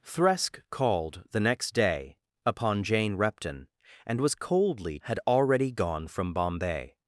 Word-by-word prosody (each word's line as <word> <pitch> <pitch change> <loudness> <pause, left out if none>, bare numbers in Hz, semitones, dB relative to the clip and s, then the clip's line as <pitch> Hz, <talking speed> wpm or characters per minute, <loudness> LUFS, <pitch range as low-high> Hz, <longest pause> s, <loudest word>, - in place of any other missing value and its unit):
Thresk 185 +2 +2
called 95 - -1
the 110 - 0
next 120 +3 +1
day 65 -2 +1 0.3
upon 105 -3 +1
Jane 110 -1 +1
Repton 85 -10 -2 0.4
and 115 +1 -2
was 145 +1 +3
coldly 170 - 0
had - - -3
already 130 +1 +4
gone 80 -8 -2
from 90 -1 -4
Bombay. 90 -2 -2
105 Hz, 135 wpm, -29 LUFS, 85-130 Hz, 0.4 s, already